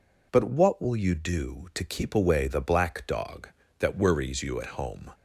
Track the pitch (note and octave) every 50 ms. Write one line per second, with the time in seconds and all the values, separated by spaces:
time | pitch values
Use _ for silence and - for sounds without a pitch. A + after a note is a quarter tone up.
0 | _ _ _ _ _ _ - B2+ A2+ - B2 C#3+ F#3 G3 - - - B2 A#2+ A2
1 | F#2+ F#2 F2 D#2+ D#2 E2+ F2 D#2+ C2+ B1+ C2 B1+ F2+ F2+ _ - F2+ - - -
2 | - - - A2 F#2+ F2 E2 C#2+ C2+ C#2 - D2 C2+ - F2 F2 F2+ E2+ - -
3 | - - B1+ A1 G1+ - - - - - _ _ _ _ _ _ - - - F#2
4 | G2+ F#2 E2 C#2+ C2+ C2 C2 - - C#2 B1 A#1 A#1+ - - - C#2 A#1+ G1+ -
5 | - - - _